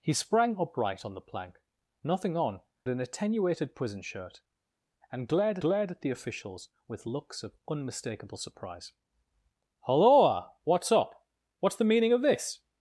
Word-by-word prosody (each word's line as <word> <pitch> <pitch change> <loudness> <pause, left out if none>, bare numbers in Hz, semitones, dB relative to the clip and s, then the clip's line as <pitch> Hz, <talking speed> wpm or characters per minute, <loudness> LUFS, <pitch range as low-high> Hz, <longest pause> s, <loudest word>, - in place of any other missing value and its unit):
He 155 - 0
sprang 230 +7 +2
upright 110 - -3
on 105 -2 -10
the 95 - -12
plank, 90 0 -12 0.4
nothing 180 +2 -2
on 105 - -2 0.3
an 125 0 -2
attenuated 170 - -2
prison 100 -7 -6
shirt, 90 0 -12 0.7
and 125 0 -8
glared 205 +5 +1
glared 195 +4 +1
at 175 - -12
the 140 - -2
officials 115 -6 -9 0.2
with - - -12
looks - - -8
of - - -13
unmistakable 145 -5 -7
surprise. - - -12 0.9
"Holloa! - - +6
What's - - +1
up! - - +2 0.3
What's 195 +1 +1
the 230 +1 +2
meaning 225 +1 +5
of 240 - +5
this?" 290 - +1
160 Hz, 145 wpm, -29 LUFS, -, 0.9 s, Holloa